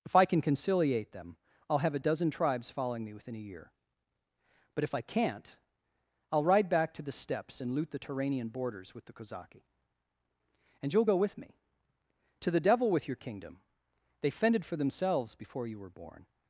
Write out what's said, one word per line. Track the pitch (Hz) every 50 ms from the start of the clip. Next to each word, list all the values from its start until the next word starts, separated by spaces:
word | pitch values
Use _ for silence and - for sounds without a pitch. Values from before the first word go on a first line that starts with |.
| _
If | - -
I | 185 190
can | - 190 165
conciliate | - 156 143 - - 196 190 180 165 143 127 113 104 _
them, | - 95 85 85 85 _ _ _ _ _ _ -
I'll | 156 143
have | 165 165 143
a | 143
dozen | 127 156 156 147 175 160
tribes | - - 170 147 131 120 117 -
following | - 143 131 123 120 117 110
me | 107 104
within | 101 - - 113
a | 110 107
year. | 101 92 82 73 - _ _ _ _ _ _ _ _ _ _ _ _ _ _ _ _ _ _ _ _ _
But | - 143
if | 139 -
I | 127
can't | - - - 226 240 156 104 113 - - - _ _ _ _ _ _ _ _ _ _ _ _ _ _ _
I'll | 160 151 147
ride | 170 190 208 214 170
back | 180 160 160 156 -
to | -
the | 151 139
steppes | - - - - 139 107 92 - - -
and | 131 123 127
loot | 143 160 -
the | - 139
Turanian | - - 139 135 135 139 139 131 117 113
borders | 113 131 127 123 110 95 95 - -
with | 110 _
the | - 120
kozaki. | - 117 - 110 90 87 _ - - _ _ _ _ _ _ _ _ _ _ _ _ _ _ _ _ _ _ _ _ _ _ _ _
And | - 139
you'll | 143 214 233
go | 208 196
with | 180 202 202 - -
me. | - - _ _ _ _ _ _ _ _ _ _ _ _ _ _ _ _ _ _
To | - 180
the | 165 170
devil | 147 190 233 233 254 220
with | 180 156 -
your | - 127
kingdom; | _ - 127 107 98 87 78 80 - _ _ _ _ _ _ _ _ _ _ _ _
they | - 143
fended | - - 220 226 226 220 165
for | - 170
themselves | 151 143 139 - - 185 190 180 139 117 113 -
before | _ 110 - - 135 120
you | 117 110 104
were | 98 92
born.' | 90 - 85 78 - 85 92 _ _ _ _